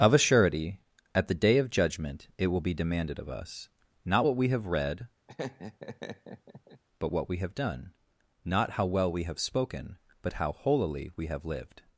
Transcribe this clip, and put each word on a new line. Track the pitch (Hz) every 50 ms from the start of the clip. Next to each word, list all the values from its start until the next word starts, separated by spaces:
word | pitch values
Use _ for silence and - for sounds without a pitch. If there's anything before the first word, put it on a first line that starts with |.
Of | 104 107 127
a |
surety, | 143 - - 139 120 101 85 78 78 80 85 95 - _ _ _ _ _ _ _
at | 98 95
the | - - 80
Day | - 104 120 139
of | 135 120
Judgment | - - 90 82 - - 80 73 69 - - - _ -
it | 92
will | 90 87 90
be | 78 90 85
demanded | 78 82 85 85 85 82 76 71 -
of | - 71
us, | 65 52 50 - - - - _ _ _ _ _ _ _ _
not | 90 95 117
what | 123 151 127
we | 123 127
have | 123 131 120 107
read, | 90 87 76 71 71 76 - 120 - _ _ _ _ - - 143 123 - _ 87 107 - _ - - - _ - - - _ _ - - _ _ - - - _ - - _ _ _ _
but | _ 82 78
what | 80 82 73 -
we | 90
have | 87 95 90 -
done; | - 139 113 73 62 - - _ _ _ _ _ _ _ _ _ _ _
not | 87 90 101 113 -
how | - - 101
well | 92 92 95 92 90
we | 85 87 85
have | 85 73
spoken, | - - - - 131 131 - - 69 - - - - _ _ _ _ -
but | 90 - -
how | 82 73
holily | 73 - - 139 147 139 101 78 73 69 67 80 -
we | - 82
have | 78 78 71 82
lived. | 82 78 65 62 - - - _ _ _